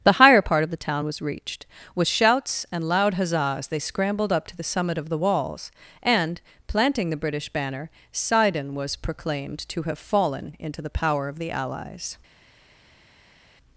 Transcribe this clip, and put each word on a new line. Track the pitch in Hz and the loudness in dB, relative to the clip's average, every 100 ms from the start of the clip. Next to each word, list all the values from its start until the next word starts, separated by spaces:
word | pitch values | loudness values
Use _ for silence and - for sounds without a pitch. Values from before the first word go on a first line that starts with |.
The | - | 4
higher | 190 269 240 | 8 8 8
part | - 156 | 6 0
of | 160 | 0
the | 165 | -4
town | - 147 | -4 -4
was | 151 - | -4 -4
reached; | 147 - - - - - - | -6 -6 -10 -14 -16 -20 -8
with | - 170 | -2 0
shouts | - 220 254 - - - | 4 4 4 0 -8 -6
and | 170 160 | -6 0
loud | 180 208 | 2 2
huzzas | 185 175 165 139 139 135 | 2 0 0 0 -2 -4
they | 156 | -6
scrambled | - - 196 202 208 | -4 -2 -2 0 0
up | 170 - | 0 -2
to | |
the | 175 | -10
summit | 165 190 175 165 | -4 -2 0 -2
of | 156 | -4
the | 156 | -2
walls, | 185 175 143 - - _ - - | 2 0 -2 -8 -14 _ -20 -6
and, | - 220 160 170 - - - | 0 2 0 -4 -12 -20 -4
planting | 208 262 262 175 | 2 2 2 -2
the | 151 | -2
British | 156 147 - | -4 -4 -4
banner, | 156 135 135 156 - _ | -4 -4 -6 -10 -16 _
Sidon | - - 226 214 160 139 | -8 0 4 4 2 -4
was | 139 143 | -6 -6
proclaimed | - - 160 165 143 143 147 - | -6 -6 -4 -4 -4 -6 -10 -8
to | 170 | -6
have | 160 - | -4 -8
fallen | - 208 175 135 - 151 | 0 2 2 -2 -10 -10
into | 156 147 | -10 -8
the | 147 | -8
power | - 160 147 139 | -2 0 0 -4
of | 151 | -6
the | 165 | -6
allies. | - 131 131 - 170 - - - - _ _ _ _ _ - _ _ _ _ _ _ _ | -4 -4 -6 -10 -10 -12 -12 -20 -20 _ _ _ _ _ -20 _ _ _ _ _ _ _